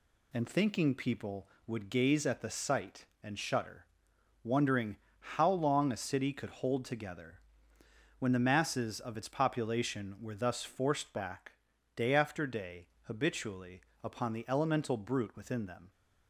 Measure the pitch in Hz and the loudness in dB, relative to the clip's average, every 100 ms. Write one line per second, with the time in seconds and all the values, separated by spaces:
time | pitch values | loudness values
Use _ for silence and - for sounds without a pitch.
0 | _ _ _ 120 117 - 208 202 151 127 | _ _ _ -4 0 2 2 4 2 2
1 | 127 110 104 98 - _ - 113 98 123 | -2 -2 -4 -8 -12 _ -6 -6 0 2
2 | 131 151 147 117 110 - - 131 95 - | 4 4 2 -2 -4 -6 0 0 -2 -16
3 | - _ 107 104 - 127 90 90 _ _ | -20 _ -10 -8 0 0 -2 -14 _ _
4 | _ _ _ _ 113 135 143 127 110 92 | _ _ _ _ 0 4 4 4 0 -8
5 | _ _ - - 165 190 151 139 143 110 | _ _ -8 2 4 4 4 4 2 -2
6 | - 135 139 135 104 - 131 135 123 117 | -2 -2 -2 -4 -10 -4 0 0 -2 -8
7 | 101 85 82 85 - _ _ _ - - | -8 -10 -14 -20 -20 _ _ _ -20 -20
8 | - _ 127 127 127 143 160 131 113 101 | -20 _ 2 4 6 6 4 -2 -2 -6
9 | 123 113 - - 131 127 110 117 117 104 | -8 -10 -10 2 2 2 0 0 0 -4
10 | 98 101 110 104 123 - - - 131 147 | -10 -10 -10 -2 -2 -2 -8 -2 0 0
11 | - 107 92 92 - _ _ _ _ - | -4 -6 -6 -8 -16 _ _ _ _ -2
12 | 120 143 147 - 143 113 92 87 82 _ | 2 4 2 -2 -4 -4 -8 -12 -18 _
13 | - 110 151 - 113 95 90 92 _ _ | -10 -2 0 0 -8 -8 -12 -16 _ _
14 | 113 - 120 113 117 139 160 156 147 120 | -10 -4 -2 -2 0 2 4 2 2 -2
15 | 98 131 110 - - 123 98 82 87 _ | 0 0 0 -6 -4 -4 -4 -10 -18 _
16 | _ _ | _ _